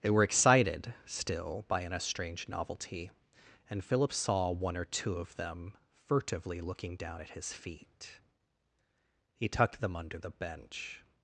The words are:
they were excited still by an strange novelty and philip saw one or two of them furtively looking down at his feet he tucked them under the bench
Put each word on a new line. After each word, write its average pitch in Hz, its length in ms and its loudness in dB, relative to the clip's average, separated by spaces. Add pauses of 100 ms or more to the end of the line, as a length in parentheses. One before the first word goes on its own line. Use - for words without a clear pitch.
they 107 80 2
were 107 140 8
excited 113 680 6 (120)
still 85 600 -4
by 92 140 2
an 87 180 -4
strange - 500 -4
novelty - 600 -6 (580)
and 101 140 -4
philip 135 280 2
saw 95 380 2
one 90 260 -2
or 87 100 -2
two - 280 -2
of 85 220 -6
them 85 380 -8 (200)
furtively 90 680 -2
looking 90 360 -6
down 85 260 -8
at 80 120 -12
his - 200 -10
feet - 680 -14 (1160)
he 113 120 -2
tucked - 320 2
them 95 160 -2
under 82 220 -8
the 87 120 -8
bench - 760 -10 (200)